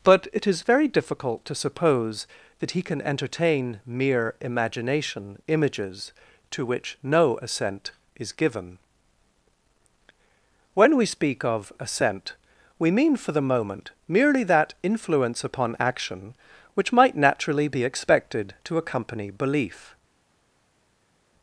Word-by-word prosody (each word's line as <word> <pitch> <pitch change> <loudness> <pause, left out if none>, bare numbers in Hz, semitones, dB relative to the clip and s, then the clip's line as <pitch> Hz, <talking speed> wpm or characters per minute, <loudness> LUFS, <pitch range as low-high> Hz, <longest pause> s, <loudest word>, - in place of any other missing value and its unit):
But 190 0 +7
it 215 0 -3
is 175 -4 +1
very 265 - +5
difficult 245 - -3
to - - -7
suppose 120 -10 0 0.3
that - - -4
he 180 - -2
can 160 -5 -5
entertain 140 -4 -1
mere 125 -2 0
imagination 120 -3 -3
images 125 -12 -2 0.4
to - - -4
which 125 0 -5
no 155 +5 +4
assent 100 -4 -5 0.2
is - - -8
given. 105 - -3 1.9
(When 225 +10 +7
we 240 -5 +4
speak 150 -8 -2
of" 110 -4 -2
assent" - - -2 0.5
we 165 - +3
mean 275 - +4
for 235 - -6
the 150 -2 0
moment 115 -7 -2 0.2
merely 260 - +4
that 155 -5 +4
influence 175 - -1
upon 120 -3 -3
action 110 -4 -3 0.4
which 195 - 0
might 255 +1 +7
naturally 145 +1 +3
be 130 -3 -2
expected 105 -5 0
to 165 - -4
accompany 115 -9 -5
belief.) 135 +8 -3
135 Hz, 120 wpm, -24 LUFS, 115-170 Hz, 1.9 s, But